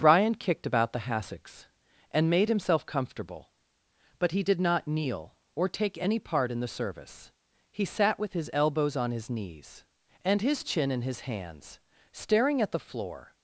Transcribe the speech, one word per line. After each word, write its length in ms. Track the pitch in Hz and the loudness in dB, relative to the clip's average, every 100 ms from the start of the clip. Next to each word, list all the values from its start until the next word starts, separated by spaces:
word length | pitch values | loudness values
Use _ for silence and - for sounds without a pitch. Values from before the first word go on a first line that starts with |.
Brian 320 | 156 170 220 | 10 8 6
kicked 320 | 233 - 165 | 0 0 -2
about 280 | 127 120 113 | 2 2 2
the 120 | 123 | 0
hassocks, 600 | 113 110 - 87 - - - _ _ _ _ | -2 -4 -4 -12 -16 -20 -20 _ _ _ _
and 180 | 151 160 | 2 4
made 220 | 175 214 | 4 4
himself 380 | 214 - 160 - | 2 2 0 0
comfortable; 640 | 139 127 - 90 85 - _ _ _ _ _ _ _ | -4 -4 -8 -10 -12 -16 _ _ _ _ _ _ _
but 140 | 175 | -2
he 100 | 190 | 0
did 180 | 196 180 | 0 2
not 280 | 180 170 - | 2 0 0
kneel, 480 | 156 147 92 80 _ _ | -2 -2 -4 -8 _ _
or 160 | - 190 | -4 -4
take 260 | - 208 - | -2 -4 -2
any 180 | 175 220 | -2 -2
part 340 | - 156 123 | 0 0 0
in 80 | 120 | -2
the 80 | 120 | -4
service. 640 | - 110 82 - - - _ _ _ _ | -4 -6 -6 -16 -20 -20 _ _ _ _
He 140 | - | -6
sat 320 | 196 - 208 - | -4 2 0 2
with 160 | 208 | -4
his 160 | 170 151 | -4 -2
elbows 440 | 143 151 147 147 | 2 2 2 0
on 160 | 135 120 | 0 -2
his 180 | 117 110 | -4 -4
knees, 560 | 117 98 78 - - _ _ _ _ | -6 -6 -10 -18 -20 _ _ _ _
and 180 | 180 202 | -2 0
his 220 | 226 294 | 0 -2
chin 260 | - 175 139 | -2 -2 0
in 140 | 127 | 0
his 160 | 123 123 | -2 -6
hands, 600 | - 107 87 78 - - _ _ _ | -6 -6 -6 -12 -18 -20 _ _ _
staring 520 | - - 214 269 277 | -18 2 2 4 2
at 100 | 208 | 0
the 80 | 160 | -2
floor. 540 | - 123 95 73 60 _ | -6 -6 -6 -8 -14 _